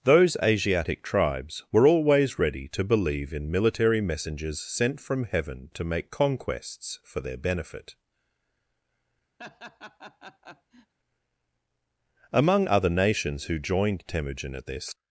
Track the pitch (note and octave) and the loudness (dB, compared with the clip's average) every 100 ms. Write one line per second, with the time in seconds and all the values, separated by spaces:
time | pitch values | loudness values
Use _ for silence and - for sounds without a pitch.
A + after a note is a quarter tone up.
0 | B2+ D#3+ F3+ - G#2+ G#2+ G#2 F2+ E2 - | 6 6 6 2 2 2 2 0 0 -6
1 | - G2+ D#2 C2+ C#2+ - _ G#2 C3+ E3+ | -2 2 2 0 -10 -14 _ 6 6 6
2 | D3 C#3+ C#3 - D#2+ C#2 C2+ - G2 A2 | 4 4 4 0 -2 -2 -8 -6 0 2
3 | E2 D2 C#2 D2+ D2+ F2+ A2 - A2+ A2 | 2 -2 -4 -6 -2 0 0 2 2 2
4 | G2 D2+ D#2+ D2 D#2 D2 - - A#2+ D3 | 0 -4 -6 -6 -6 -8 -8 -2 -2 -2
5 | - C3+ A#2 F2 D2 C2 C2 - E2 E2 | -6 -4 -2 -2 -4 -10 -14 -6 -4 -4
6 | - - C#3+ C3 - A#1+ - - - - | -6 0 0 0 -4 -8 -8 -16 -16 -16
7 | _ - C2 C2 E2+ F2 D#2 - - - | _ -8 -8 -6 -4 -4 -6 -14 -16 -20
8 | _ _ _ _ _ _ _ _ _ _ | _ _ _ _ _ _ _ _ _ _
9 | _ _ _ _ A#3+ _ A#3+ _ G#3+ _ | _ _ _ _ -20 _ -20 _ -20 _
10 | G3+ _ - _ - E3 _ A#3+ A3+ _ | -20 _ -20 _ -20 -20 _ -20 _ _
11 | _ _ _ _ _ _ _ _ _ _ | _ _ _ _ _ _ _ _ _ _
12 | _ _ _ A#2+ D#3 G3+ F#3+ G2+ F#2 F2 | _ _ _ 2 4 2 4 2 4 2
13 | G2+ G#2 D#2+ C#2+ - D#2+ C#2 F#2 G#2 F#2 | 2 2 -4 -6 -4 -4 -2 0 0 -2
14 | - E2+ C#2+ C#2 C#2 C2+ C2 C2 - - | -6 -6 -4 -8 -10 -10 -10 -10 -10 -16
15 | _ | _